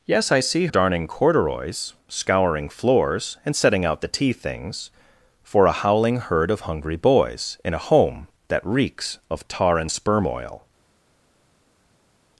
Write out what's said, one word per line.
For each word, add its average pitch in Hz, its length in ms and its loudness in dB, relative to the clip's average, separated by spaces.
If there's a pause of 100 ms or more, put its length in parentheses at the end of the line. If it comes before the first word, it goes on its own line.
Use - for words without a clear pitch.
Yes, 208 260 0
I 139 80 4
see 165 280 -2
darning 92 400 0
corduroys, 92 840 -2 (160)
Scouring 87 600 0
floors, 92 760 0
and 147 100 -4
setting 104 300 2
out 78 160 -2
the - 80 -6
tea 135 240 -2
things, 71 580 -8 (520)
For 101 240 4
a 82 60 6
howling 110 480 2
herd 85 300 0
of 107 120 -2
hungry 78 340 -6
boys, 82 680 0
In - 100 -2
a - 100 -6
home 85 440 2 (200)
that - 180 -2
reeks 113 520 -4 (120)
of 80 180 -8
tar 87 300 2
and 80 140 -4
sperm 104 360 0
oil! 62 400 -8 (1700)